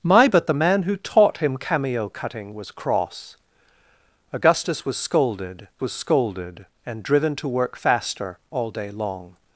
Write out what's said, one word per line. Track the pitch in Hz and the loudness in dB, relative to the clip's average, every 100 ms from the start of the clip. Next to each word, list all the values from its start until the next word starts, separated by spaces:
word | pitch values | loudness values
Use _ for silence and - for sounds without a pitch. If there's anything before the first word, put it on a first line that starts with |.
My, | 165 196 262 | 6 6 8
but | 185 - | 6 4
the | |
man | 143 165 196 | 2 2 2
who | 180 | 0
taught | 196 - - 202 - | -4 2 6 6 4
him | 151 131 | -2 -2
cameo | - 156 135 120 104 | -2 -2 0 -2 -4
cutting | - 120 117 101 | -6 -8 -8 -12
was | 107 101 | -12 -14
cross! | - 139 104 87 - - - _ _ _ _ _ _ _ _ _ | -8 0 0 0 -8 -20 -20 _ _ _ _ _ _ _ _ _
Augustus | 127 165 165 - 156 | 2 2 2 -2 -4
was | 139 - | -6 -6
scolded | - 170 131 98 92 92 98 _ | 0 2 2 -2 -10 -12 -20 _
was | 131 | -8
scolded | - - 151 117 92 90 92 98 _ | -8 0 2 2 -4 -10 -12 -20 _
and | - 113 | -12 -10
driven | 98 143 151 143 | 0 2 2 -4
to | 147 | -4
work | 123 123 | -2 -2
faster | - 147 120 - - 98 87 _ | -2 0 0 -2 -8 -8 -10 _
all | 139 113 | -6 -4
day | 107 101 | -6 -8
long. | 104 104 92 87 90 _ | -6 -6 -6 -12 -20 _